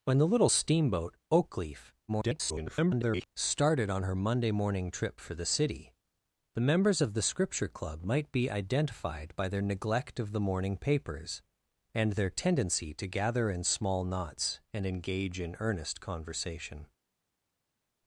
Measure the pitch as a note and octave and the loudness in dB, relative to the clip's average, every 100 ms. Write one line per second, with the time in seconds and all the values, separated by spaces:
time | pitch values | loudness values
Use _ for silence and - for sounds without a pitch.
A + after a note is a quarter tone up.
0 | - C3+ D#3+ A#3+ D3+ - - D#3+ D3 F#2 | 4 4 6 6 6 4 4 4 4 2
1 | E2+ _ _ E3 E3+ - D#2+ - - _ | -2 _ _ 2 2 -4 -6 -8 -18 _
2 | - G#2+ A2+ D#3 - - - - E3+ B2 | -4 0 0 -2 -4 -4 -4 0 2 2
3 | A#2 F2+ - - - - D3 D3+ G2+ F#2+ | 2 0 -4 -6 -4 2 2 4 0 0
4 | F#2+ F#2+ G2+ B2 A#2 G#2 G2+ G2 F2+ - | 0 0 2 2 2 2 0 0 -4 -4
5 | A2+ - - - - - D3+ - - _ | -6 -6 -12 -6 -2 0 0 -2 -12 _
6 | _ _ _ _ _ - B2+ E3+ G3+ F#3 | _ _ _ _ _ 0 2 4 4 4
7 | B2 G#2+ - - F#3 - F#2+ - E2+ D#2 | 0 0 -2 -2 -2 -2 -4 -4 -8 -6
8 | F#2 C#3 D3+ B2 B2 G#2 F#2+ C3 D3+ - | 0 0 0 0 0 -2 0 0 0 -2
9 | - D#2 D2+ - F#2+ G2 G2+ G2 A2 A2+ | -6 -6 -8 -4 -2 0 0 -2 0 0
10 | - - G#2+ G#2+ G2+ F#2 G2 G2 - C#3+ | -2 -6 -2 0 2 2 0 -2 0 0
11 | - D2 E2 - _ _ _ _ _ A2+ | -2 -10 -10 -14 _ _ _ _ _ 0
12 | A2 G2+ F#2+ - F3+ E3+ F#2 - D#2+ D2 | 2 2 0 0 2 2 2 -2 -4 -8
13 | F#2+ F#2+ G#2+ A#2+ A2 F2+ F2 - G2+ F#2 | -4 0 0 2 0 0 -2 0 0 0
14 | F2+ F#2 E2+ - - - _ G#2+ F#2+ F#2 | 0 -2 -4 -6 -6 -6 _ -4 -4 -4
15 | F2 F#2+ F#2+ F2+ E2 - A2 F#2 D2+ - | -2 -2 -2 -4 -6 -2 -2 -2 -4 -8
16 | - E2+ D#2+ D#2+ F2 E2 - D2+ D2 _ | -6 -6 -6 -8 -8 -8 -10 -12 -16 _
17 | _ _ _ _ _ _ _ _ _ _ | _ _ _ _ _ _ _ _ _ _